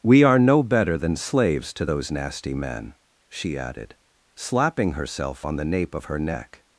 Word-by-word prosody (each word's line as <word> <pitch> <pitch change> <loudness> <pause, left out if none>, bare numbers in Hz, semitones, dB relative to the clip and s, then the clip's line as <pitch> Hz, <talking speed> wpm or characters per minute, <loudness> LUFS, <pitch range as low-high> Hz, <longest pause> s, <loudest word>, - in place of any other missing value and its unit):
We 130 +5 +9
are 130 -2 +7
no 135 +4 +6
better 110 -9 +2
than 85 0 -2
slaves - - 0
to - - -4
those 70 0 -3
nasty 70 -1 -6
men!" 70 -3 -8 0.3
she 70 - -6
added, 65 -1 -11 0.4
slapping - - 0
herself 70 +2 -7
on 75 0 -5
the 75 - -5
nape 85 +2 -2
of - - -8
her 75 - -6
neck. 80 +2 -7
75 Hz, 175 wpm, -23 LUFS, 70-110 Hz, 0.4 s, We